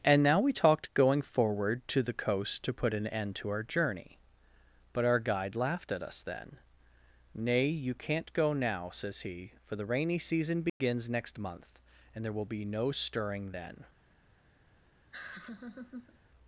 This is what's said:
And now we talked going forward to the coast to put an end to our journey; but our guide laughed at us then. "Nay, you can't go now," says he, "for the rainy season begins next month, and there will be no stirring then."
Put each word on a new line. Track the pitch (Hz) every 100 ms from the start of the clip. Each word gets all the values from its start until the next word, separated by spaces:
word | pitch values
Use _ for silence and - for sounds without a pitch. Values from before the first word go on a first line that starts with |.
And | - 143
now | 143 165
we | 269
talked | - 156 156 -
going | - 131 143
forward | - - 110 104 101 123 -
to | 135
the | 123
coast | 113 - 98 101 -
to | -
put | 123 120
an | 107 107
end | 110 101 95
to | 104
our | 104
journey; | 110 170 151 92 - - - _ _ - - _ _
but | -
our | 120 120
guide | 113 98 98
laughed | 110 127 175 -
at | 95
us | 87 -
then. | - 57 - - - - - - - - -
"Nay, | 110 117 123 139
you | 160 127
can't | 120 - 156 -
go | - 156
now," | 143 120 95 90
says | - 101 -
he, | 104 87 92 -
"for | -
the | 104
rainy | 104 123 160 175
season | - 165 156 170
begins | 165 - 127 120 117
next | 120 - -
month, | 98 85 - - _ - -
and | 110
there | 110
will | 107
be | 107 107
no | 104 107 127
stirring | 143 - 120 104 101 98
then." | 90 82 - - _ _ _ _ _ _ _ _ _ _ _ _ - - - - 220 240 262 247 247 - - _ -